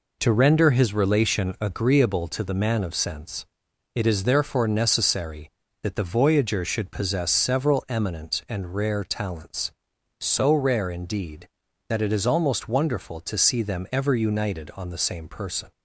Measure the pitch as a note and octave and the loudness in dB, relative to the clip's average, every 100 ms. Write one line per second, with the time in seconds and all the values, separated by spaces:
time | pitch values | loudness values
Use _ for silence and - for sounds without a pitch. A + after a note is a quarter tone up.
0 | _ _ B2 G#2+ C#3 D#3 D#3+ B2 A#2+ G2+ | _ _ 2 4 4 6 6 6 2 2
1 | G2 G#2 A2+ - F#2 - G#2 - A#2 C#3+ | 2 4 2 0 -2 -2 -6 0 2 4
2 | A#2 F#2 E2+ - F#2+ F#2 G#2+ A2+ F2+ - | 4 0 -4 -4 -2 0 0 0 -2 -4
3 | F2+ D#2 D#2 - - _ _ _ _ B2 | -4 -6 -10 -14 -14 _ _ _ _ 0
4 | A2+ G2+ G2 C#3 C#3+ C3 A2 G#2+ A2+ - | 2 2 2 2 2 0 2 2 2 0
5 | - G2 E2 D#2 D#2 _ _ _ G#2 - | 0 -2 -6 -10 -14 _ _ _ -4 -4
6 | F#2 A2+ C#3+ D#3 A#2 G2+ F2 - F#2+ - | -2 2 4 4 2 -2 -2 -4 -6 -4
7 | F#2+ F#2+ F2 - - C3 C#3 C#3 - A#2 | -2 -2 0 0 0 0 2 0 0 -2
8 | G2+ E2 D#2+ - - G#2 F2+ F#2+ G#2+ G#2 | -2 -4 -8 -8 -6 -6 -4 -2 -2 -2
9 | G2 - G2+ E2+ D#2 - - _ _ _ | -4 -6 -4 -6 -10 -8 -8 _ _ _
10 | _ _ - - C3+ D#3 C3+ A#2+ F#2 F2 | _ _ -4 2 4 4 2 0 0 -4
11 | F2+ G#2 E2+ D#2 - _ _ _ _ A2+ | -4 -4 -4 -10 -16 _ _ _ _ -2
12 | G#2+ G#2 G#2 D#3 D#3 A2+ - A#2+ D#3 A2+ | 0 2 2 2 0 -2 -2 0 0 -2
13 | - E2 - G#2 - A#2+ G#2 F2+ F#2+ C3 | -8 -10 -6 0 0 0 -2 -4 -2 -2
14 | C3+ B2 A2 G#2 G#2+ E2+ D2+ - F2 F2 | 0 2 2 0 -2 -4 -8 -8 -8 -4
15 | - F2 D#2+ - F#2+ - - _ | -4 -4 -10 -8 -6 -6 -10 _